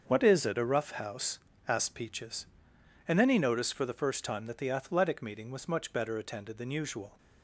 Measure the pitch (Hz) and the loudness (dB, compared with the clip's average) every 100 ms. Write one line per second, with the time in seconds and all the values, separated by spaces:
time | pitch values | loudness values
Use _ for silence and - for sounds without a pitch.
0 | - 262 233 185 113 101 117 139 - - | 2 6 8 6 4 0 2 0 0 -8
1 | 107 101 - - _ _ - 113 - - | -8 -6 -6 -8 _ _ -2 0 -2 -6
2 | 113 - 113 - - - - - - - | -10 -8 -10 -12 -12 -20 -20 -20 -20 -12
3 | - 170 254 247 135 117 120 - 127 - | 0 4 6 6 4 2 0 -2 -4 0
4 | 139 - - 107 110 120 135 131 - 175 | -2 -2 -4 -6 -6 -6 -2 -4 0 2
5 | 180 - 113 104 113 131 - 165 - 123 | 2 0 -6 -8 -10 -10 -4 -4 -2 -4
6 | 110 110 104 113 104 113 123 147 147 113 | -2 -4 -6 -10 -10 -10 -6 -4 -4 -8
7 | 101 - _ _ | -10 -18 _ _